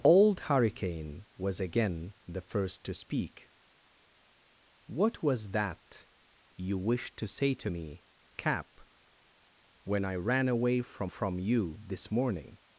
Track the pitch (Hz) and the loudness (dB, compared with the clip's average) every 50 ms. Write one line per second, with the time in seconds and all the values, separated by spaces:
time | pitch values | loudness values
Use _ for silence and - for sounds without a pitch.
0 | - 143 170 190 208 214 196 - - - 147 131 120 110 - - - 90 85 80 | 8 8 8 10 8 6 4 0 0 2 4 4 4 4 2 -2 -4 -4 -2 -4
1 | 78 76 73 87 101 _ _ - 92 98 92 - 98 85 - 117 113 98 87 82 | -6 -8 -8 -10 -14 _ _ -4 -2 -2 0 0 -4 0 2 2 2 2 0 -4
2 | 82 98 - - - - 85 90 - - - 107 98 92 - - - - - - | -6 -8 -12 -14 -14 -8 -8 -8 -8 -2 -2 -2 0 0 -4 -6 -6 -6 -6 -6
3 | - _ 143 131 90 - - - - - _ _ _ _ _ _ _ _ _ _ | -4 _ -2 -2 -2 -4 -8 -18 -20 -20 _ _ _ _ _ _ _ _ _ _
4 | _ _ _ _ _ _ _ _ _ _ _ _ _ _ _ _ _ - 110 143 | _ _ _ _ _ _ _ _ _ _ _ _ _ _ _ _ _ -10 0 0
5 | 196 233 233 - - 147 131 113 107 98 95 107 107 95 85 - _ _ - - | 0 0 0 0 2 2 2 2 -2 -2 0 0 0 0 -4 -8 _ _ -18 -18
6 | - - _ _ _ _ _ _ _ _ _ - 92 95 98 92 92 107 120 123 | -18 -20 _ _ _ _ _ _ _ _ _ -6 -4 -2 -2 0 0 0 0 0
7 | - - _ - 117 101 - - 139 139 135 - - 104 87 85 80 76 73 - | -2 -10 _ -8 -6 -6 -4 -2 0 0 0 -2 -4 -4 -4 -4 -6 -8 -10 -14
8 | _ _ _ _ _ _ - - - 156 135 90 76 _ _ - - _ _ _ | _ _ _ _ _ _ -16 -4 -2 -2 -2 -2 -4 _ _ -20 -20 _ _ _
9 | _ _ _ _ _ _ _ _ _ _ _ _ _ _ _ _ _ 95 101 101 | _ _ _ _ _ _ _ _ _ _ _ _ _ _ _ _ _ -2 0 0
10 | 98 95 95 90 87 107 123 131 131 127 123 117 120 123 127 123 120 - - - | 0 -2 -2 -2 0 0 2 2 2 2 2 2 2 2 2 2 0 -4 -6 -6
11 | 104 92 - - 110 98 92 90 92 104 123 120 98 82 78 104 - 90 95 - | -6 -6 -4 -2 -2 -2 -2 -2 0 2 2 2 2 0 -4 -10 -8 -8 -6 -6
12 | - - 107 117 135 127 101 80 71 58 - - - _ _ | -4 -2 0 0 0 0 -2 -4 -6 -12 -18 -20 -20 _ _